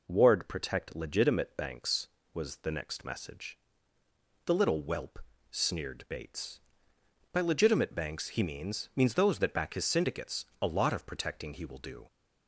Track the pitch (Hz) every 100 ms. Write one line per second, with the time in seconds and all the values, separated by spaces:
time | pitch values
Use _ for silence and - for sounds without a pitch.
0 | - 90 123 101 - 92 - 95 - 82
1 | 78 87 123 101 71 - 69 60 - -
2 | - _ _ 85 71 - - 76 - -
3 | 67 67 - - - - _ _ _ _
4 | _ _ _ _ - 175 202 78 71 82
5 | - - - _ _ - - 85 69 64
6 | - 64 55 - - - _ _ _ _
7 | _ _ _ 180 175 147 220 196 95 -
8 | 78 78 - - 90 71 87 107 - -
9 | 127 143 202 110 95 82 80 95 - 165
10 | 175 - - - - _ 90 82 131 95
11 | - - 78 - 76 71 85 64 - 60
12 | 55 _ _ _